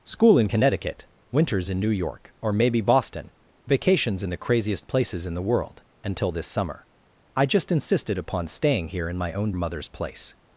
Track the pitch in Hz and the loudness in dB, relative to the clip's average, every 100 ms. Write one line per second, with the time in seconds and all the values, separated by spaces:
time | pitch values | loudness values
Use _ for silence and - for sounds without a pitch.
0 | - - 226 156 104 110 131 95 87 - | -6 4 6 6 4 2 2 2 -6 -10
1 | - _ _ 135 165 98 92 92 107 101 | -20 _ _ 0 2 0 0 -2 0 0
2 | 82 57 - _ 110 104 123 117 107 127 | -2 -6 -20 _ -2 2 2 2 2 2
3 | - 80 - _ _ _ - 139 - 185 | 2 -6 -12 _ _ _ -2 0 2 2
4 | 120 95 92 87 - 120 107 98 - 131 | 0 -2 -4 -6 0 0 0 -4 -2 0
5 | 127 90 87 87 95 117 - - _ _ | 0 -2 -4 -4 0 0 -2 -12 _ _
6 | 98 95 95 82 - - 87 - _ _ | -8 -2 -2 0 0 0 -2 -8 _ _
7 | _ _ _ - 139 196 - 160 - 180 | _ _ _ -2 2 2 2 0 2 0
8 | - 92 82 92 82 - 151 117 80 90 | 0 -4 -4 -4 -2 0 0 0 -2 -6
9 | 85 90 87 98 107 90 85 80 - - | -4 -4 -4 -2 -4 -2 -4 -6 -10 -8
10 | 82 - - - _ | -8 -2 -2 -4 _